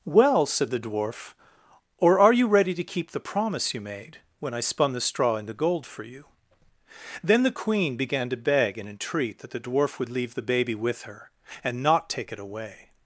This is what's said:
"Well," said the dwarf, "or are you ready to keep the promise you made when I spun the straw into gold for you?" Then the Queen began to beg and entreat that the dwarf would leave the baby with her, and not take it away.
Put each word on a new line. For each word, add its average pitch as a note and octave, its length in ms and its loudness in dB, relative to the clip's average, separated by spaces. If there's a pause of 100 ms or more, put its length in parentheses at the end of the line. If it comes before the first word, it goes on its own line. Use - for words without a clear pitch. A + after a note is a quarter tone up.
"Well," G3+ 400 6
said B2+ 260 -4
the B2 80 -2
dwarf, G#2+ 540 -6 (640)
"or F#3 220 6
are G#3 140 8
you B3 140 4
ready G3+ 260 4
to E3+ 100 -4
keep E3+ 280 -6
the D3 80 -6
promise G3 540 -4
you A#2 80 -6
made G2+ 380 -12 (200)
when C3+ 140 -6
I A#2 60 -4
spun C3+ 340 0
the B2 80 -4
straw A#2+ 340 0
into A2 180 -8
gold D#3 320 -2
for - 180 -14
you?" B2+ 220 -18 (1000)
Then A3 200 4
the C4 80 4
Queen G3 460 -2
began B2+ 320 -2
to B2+ 80 -2
beg A#2 400 2
and G#2 120 -10
entreat A2 500 -4
that - 120 -16
the B2 80 -6
dwarf C3 400 -2
would B2+ 100 -4
leave B2 260 -6
the A#2+ 60 -4
baby A#2+ 340 0
with A#2 280 -4
her, - 280 -18 (320)
and B2 200 -4
not D#3 260 2
take - 220 -8
it G2+ 80 -12
away. G2+ 520 -12 (140)